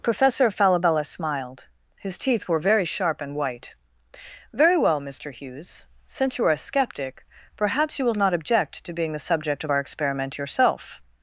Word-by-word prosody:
Professor 255 +2 +3
Falabella 175 -6 +2
smiled. 140 -5 -3 0.3
His 190 -2 0
teeth 235 -8 0
were 165 - +2
very 195 +4 +2
sharp 170 -2 -1
and 145 0 -7
white. 135 -5 -5 0.8
"Very 320 +9 +5
well, 160 - +2
Mister 140 +1 -7
Hughes, 135 +4 -6 0.2
since 265 -3 0
you - - +1
are 155 - +3
a - - +1
skeptic, 190 - -3 0.3
perhaps 280 +10 0
you 265 - -1
will 235 -3 +1
not 195 -2 +2
object 175 +1 -1
to 170 - -7
being 165 -1 -3
the 150 - -5
subject 155 -2 -1
of 155 - -4
our 140 -1 +2
experiment 140 -1 -3
yourself?" 140 - +1
165 Hz, 170 wpm, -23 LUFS, 145-215 Hz, 0.8 s, Very